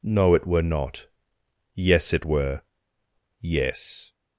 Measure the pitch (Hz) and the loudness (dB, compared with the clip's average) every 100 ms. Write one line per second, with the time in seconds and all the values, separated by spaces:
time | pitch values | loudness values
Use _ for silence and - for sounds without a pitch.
0 | 107 107 92 85 87 85 82 78 65 - | 0 4 6 4 4 0 0 -2 -4 -10
1 | - _ _ _ _ _ _ - 90 85 | -20 _ _ _ _ _ _ -4 2 2
2 | - 80 78 76 69 67 _ _ _ _ | 2 -4 -2 -2 -2 -6 _ _ _ _
3 | _ _ _ _ 87 78 65 - - - | _ _ _ _ -4 -2 -2 -4 -10 -10
4 | - _ _ | -14 _ _